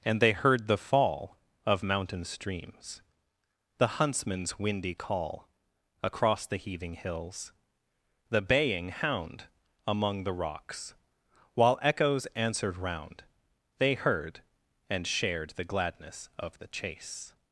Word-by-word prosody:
And 110 0 +1
they 115 -1 +10
heard 125 +1 +4
the 105 -2 +5
fall 135 +7 +2 0.3
Of 100 -1 +3
mountain 95 -2 -1
streams, 90 -1 -8 0.8
the - - +3
huntsman's 100 - 0
windy 100 -3 -2
call - - -5 0.5
Across 110 -3 +2
the 100 - -2
heaving 90 -3 -8
hills, 85 +1 -7 0.8
the 110 -2 +3
baying 95 - +3
hound 85 - -3 0.4
Among 105 -2 0
the 95 -1 -2
rocks, 90 - -7 0.6
while 120 +2 +6
echoes 145 -2 +4
answered 110 -4 -1
round 90 -5 -7 0.6
They 135 +1 +5
heard, - - 0 0.5
and 90 -4 -1
shared 80 -4 0
the - - -6
gladness - - -4
of - - -9
the - - -15
chase. - - -8
100 Hz, 120 wpm, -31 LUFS, 90-115 Hz, 0.8 s, they